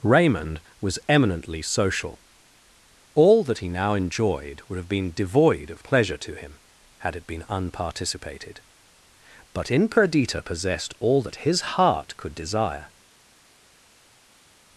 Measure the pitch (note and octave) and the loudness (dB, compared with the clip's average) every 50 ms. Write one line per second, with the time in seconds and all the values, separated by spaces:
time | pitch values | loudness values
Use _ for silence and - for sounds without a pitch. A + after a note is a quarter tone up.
0 | - G2+ B2 D#3+ F3 D#3 A2 E2 D#2+ D#2+ D#2 D#2 _ - - _ - G2 - - | 6 6 6 6 6 4 2 0 -2 -6 -8 -8 _ -18 -14 _ -4 -4 -4 -4
1 | - - D3 D3 C3 G2+ F2 E2 - - D#2+ D#2+ D#2 - - - G2+ F#2+ F2 - | 0 2 4 4 4 2 0 -2 -6 -8 -8 -8 -6 -4 -2 0 0 0 0 -2
2 | - F2+ - _ _ _ _ _ _ _ _ _ _ _ _ _ _ _ _ _ | -6 -8 -12 _ _ _ _ _ _ _ _ _ _ _ _ _ _ _ _ _
3 | _ _ _ D3+ D#3 F#3+ A3 A3+ F#3+ C3 G#2+ - G2 F2 E2+ F2+ G2 G#2 G#2 G2+ | _ _ _ 6 8 8 8 6 4 0 -2 -2 -4 -4 -2 0 0 2 2 2
4 | F#2 E2+ - - A2+ G2+ E2+ C#2 C#2+ C#2+ C#2 - - - G2 F#2 F2 F2 G2+ G2 | 0 0 0 0 0 0 0 -2 -6 -12 -14 -16 -12 -10 -10 -10 -4 -2 -2 -2
5 | F#2+ F2+ D#2+ - G#2 F2 F#2+ C#3 D#3+ D#3 G#2 D#2+ C#2+ D2+ E2+ - - - C#3 B2+ | -2 -4 -4 -4 -4 2 4 4 6 6 4 2 -4 -12 -14 -16 -4 2 2 2
6 | A2 F2 D2+ - - - D2+ - - - C#2+ - _ _ _ _ _ _ _ _ | 2 2 -2 -8 -8 -12 -12 -12 -14 -16 -16 -20 _ _ _ _ _ _ _ _
7 | - F2+ D#2+ F2 E2 - E2 E2 E2+ - G#2 F#2 F#2 F2 - - F2+ E2 - - | -8 -6 -6 -6 -10 -10 -10 -10 -6 -6 -4 -4 -4 -6 -6 -6 -8 -8 -6 -6
8 | F#2 - - - - D2+ C#2 - - - - - _ _ _ _ _ _ _ _ | -8 -8 -8 -8 -12 -14 -14 -14 -16 -18 -18 -20 _ _ _ _ _ _ _ _
9 | _ _ _ _ _ - - - - _ _ F2+ E2+ - A#2 D3 G#3 A3 - A#3 | _ _ _ _ _ -20 -20 -20 -20 _ _ -8 -4 0 2 2 2 4 4 2
10 | G#3 F3 D#3+ D3+ B2 - - E2 - - F2+ E2 F#2 F#2 F2 E2 - - - _ | 2 4 4 2 2 2 -2 -6 -6 -6 -8 -4 -2 -2 -2 -4 -6 -12 -8 _
11 | A#2 A2+ C3+ C#3 A#2 - - - - D#3 F3 E3+ - - - - F#3 E3+ G2 D2+ | 0 2 2 2 0 -2 -12 -4 -2 -2 -2 -2 -4 -4 0 2 4 4 2 0
12 | - - - - - D#2+ D2 - D#2+ E2 G#2+ G#2+ A2 F2+ D2 C#2 - - _ _ | -4 -10 -16 -12 -12 -12 -10 -10 -8 -4 -2 -2 -2 -2 -4 -8 -12 -18 _ _
13 | _ _ _ _ _ _ _ _ _ _ _ _ _ _ _ _ _ _ _ _ | _ _ _ _ _ _ _ _ _ _ _ _ _ _ _ _ _ _ _ _
14 | _ _ _ _ _ _ _ _ _ _ _ _ _ _ _ | _ _ _ _ _ _ _ _ _ _ _ _ _ _ _